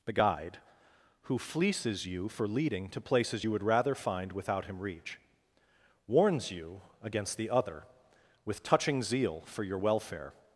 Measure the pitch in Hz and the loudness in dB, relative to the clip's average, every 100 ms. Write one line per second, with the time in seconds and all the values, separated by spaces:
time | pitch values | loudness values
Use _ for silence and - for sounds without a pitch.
0 | - 104 107 78 82 - - - - _ | 0 4 4 4 -6 -12 -20 -20 -20 _
1 | _ _ - 127 - 156 196 185 117 95 | _ _ -4 -4 -2 0 0 2 -2 -4
2 | 90 90 104 - 104 113 156 92 95 - | -4 -4 -4 -2 -2 0 0 -2 -4 -8
3 | - 131 117 110 110 107 101 113 131 131 | 2 2 2 0 0 0 4 4 4 -2
4 | - 92 92 95 92 98 92 92 98 82 | -2 -2 -4 -6 -2 -4 -4 -8 -8 -8
5 | - - _ _ _ _ _ _ _ _ | -14 -16 _ _ _ _ _ _ _ _
6 | - 131 208 156 - 90 80 95 - _ | 2 4 6 2 -2 -8 -10 -14 -18 _
7 | 107 104 101 - 113 123 120 78 - - | -4 -4 -4 -4 2 2 2 -8 -16 -20
8 | _ _ _ _ - 101 - 156 - 139 | _ _ _ _ -6 -6 4 4 4 0
9 | 104 127 110 80 - - 101 95 104 107 | 0 2 2 -2 -10 -6 -4 0 2 2
10 | - 85 69 - _ | -2 -10 -10 -14 _